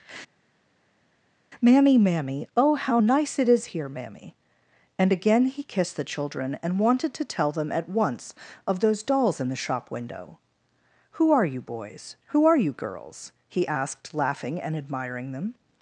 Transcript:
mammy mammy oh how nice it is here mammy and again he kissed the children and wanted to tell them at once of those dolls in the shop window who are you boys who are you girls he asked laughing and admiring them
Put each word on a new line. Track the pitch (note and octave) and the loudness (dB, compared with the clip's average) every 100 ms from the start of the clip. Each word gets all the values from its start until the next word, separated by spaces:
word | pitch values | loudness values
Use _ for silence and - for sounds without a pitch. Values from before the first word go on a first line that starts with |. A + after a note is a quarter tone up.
| - - - _ _ _ _ _ _ _ _ _ _ _ _ - | -18 -18 -18 _ _ _ _ _ _ _ _ _ _ _ _ 4
mammy | A#3+ C4 C#4 B3+ | 6 8 8 6
mammy | G3 E3+ C3+ C#3 D#3+ - | 6 2 -2 -6 -2 2
oh | D4 C#4+ | 4 2
how | - A#3+ | 2 2
nice | G#3+ C4+ D4 - | 4 2 0 0
it | A#3+ | 4
is | A#3+ - | 4 2
here | E3 C#3 | -8 -6
mammy | C3+ A#2 - F3 _ _ _ _ _ _ - | -8 -12 -14 -18 _ _ _ _ _ _ 0
and | F#3 | 2
again | F3+ G#3+ A3+ B3+ | 2 4 4 2
he | C#4+ | -2
kissed | - G3 E3+ - | -6 -4 -2 -4
the | |
children | C#3 - C#3+ C#3+ C3 C#3 | -8 -6 -6 -6 -6 -6
and | F3 F#3+ | -4 0
wanted | A3 B3+ D#4 | 2 2 -2
to | - | -6
tell | C#4+ - D3 | -8 -2 -2
them | D3+ D3+ | 0 -4
at | D#3+ E3 | -4 -4
once | G3+ F3+ A#2+ - - - - - | -2 -2 -4 -12 -20 -20 -10 -4
of | F#3 | 0
those | A3 G#3 | 0 0
dolls | - C4+ A#3+ D3+ | -2 0 0 0
in | B2+ | -4
the | |
shop | C3 - B2+ - | -4 -4 -6 -6
window | A#2+ A#2+ F#2+ F2 - _ _ _ _ _ _ _ | -10 -10 -12 -14 -20 _ _ _ _ _ _ _
who | - D#4+ | 0 4
are | C#4+ | 4
you | E3+ B2+ | 2 -2
boys | - A#2 G#2+ - - - _ | -8 -10 -10 -14 -20 -20 _
who | D4 | 2
are | D#4 D#4+ | 4 4
you | E3 | 2
girls | - - F2+ B1+ - - _ _ | -2 -8 -10 -14 -18 -20 _ _
he | F#3 E3+ | -4 -2
asked | D3 C#3 - - | -2 -4 -8 -8
laughing | D3+ C3+ C#3 C3 E3+ | -2 -2 -2 -6 -6
and | D#3 | -6
admiring | D#3 C#3 C3+ B2+ B2 C3 | -6 -6 -8 -6 -8 -8
them | C3 G3+ - _ _ | -6 -8 -10 _ _